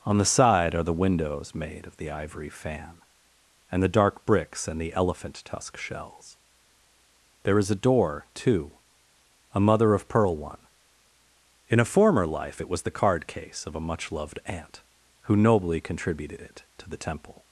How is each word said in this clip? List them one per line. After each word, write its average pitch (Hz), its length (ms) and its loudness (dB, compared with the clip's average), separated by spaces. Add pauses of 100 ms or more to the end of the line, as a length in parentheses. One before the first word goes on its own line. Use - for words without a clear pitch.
On 104 140 2
the 101 80 4
side 92 480 4
are 85 100 0
the 82 180 -2
windows 80 520 -2
made 78 320 -12
of - 120 -20
the 80 120 -10
ivory 76 400 -10
fan, 80 540 -12 (680)
and 92 120 2
the 92 120 0
dark 101 300 2
bricks - 420 0
and 80 140 -6
the 82 120 -6
elephant 90 520 -4
tusk - 320 -14
shells. - 600 -14 (1040)
There 101 160 4
is 98 100 0
a 107 60 0
door, 95 580 0
too, 82 460 -2 (760)
a 101 60 0
mother 107 340 4
of 98 140 -2
pearl 101 280 2
one; 73 300 -14 (1000)
in 117 120 4
a 117 60 4
former 185 400 4
life 73 380 -6
it - 80 -8
was 87 140 -4
the - 120 -8
card 92 320 0
case - 380 -14
of - 100 -12
a 80 100 -6
much 82 240 -6
loved 76 360 -8
aunt, - 380 -12 (400)
who 107 120 2
nobly 101 460 2
contributed 78 580 -8
it - 240 -20 (140)
to - 100 -20
the - 100 -12
Temple. - 540 -12